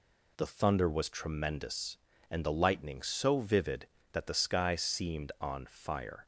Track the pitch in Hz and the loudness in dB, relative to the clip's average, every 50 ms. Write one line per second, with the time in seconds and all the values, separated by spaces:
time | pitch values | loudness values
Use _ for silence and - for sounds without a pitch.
0 | _ _ _ _ _ _ _ - 76 - - - - 101 98 92 90 85 76 78 | _ _ _ _ _ _ _ -6 -6 -6 0 4 4 6 6 6 4 4 4 2
1 | 78 - - - - 87 78 76 76 76 76 71 62 55 - - - - - _ | 0 0 -4 -6 -4 -4 -2 -2 -2 -2 -2 -4 -6 -8 -8 -6 -8 -8 -10 _
2 | _ _ _ _ - _ - 85 78 78 76 80 87 95 98 - - 76 69 65 | _ _ _ _ -12 _ -4 -2 0 0 2 4 4 4 4 2 -4 -10 -10 -8
3 | - - - - - 135 143 139 113 95 107 98 87 76 67 65 - _ _ _ | -8 -6 -6 0 2 2 2 2 2 4 4 4 4 2 -4 -4 -6 _ _ _
4 | _ _ - 82 - - 80 - - - - 90 90 90 87 85 - - - - | _ _ -8 -6 -4 -2 -2 -2 0 0 0 0 2 2 0 0 -2 -4 -4 -2
5 | 92 85 82 76 73 69 - _ 73 71 67 69 65 - - - - - 78 67 | -2 -2 -2 -4 -6 -8 -8 _ -6 -6 -6 -6 -10 -14 -18 -12 -6 -6 -4 -4
6 | 60 50 - - - | -6 -8 -12 -12 -16